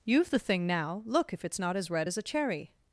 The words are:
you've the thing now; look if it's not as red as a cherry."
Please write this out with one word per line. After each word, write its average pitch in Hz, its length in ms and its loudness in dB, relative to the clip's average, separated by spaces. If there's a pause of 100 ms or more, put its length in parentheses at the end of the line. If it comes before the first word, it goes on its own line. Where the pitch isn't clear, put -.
you've 277 260 4
the 240 100 2
thing 180 260 0
now; 175 400 0
look 277 280 2
if - 120 -8
it's 170 140 -4
not 180 160 0
as 185 160 -4
red 165 180 0
as 180 100 -2
a 214 60 -6
cherry." 214 480 -2 (220)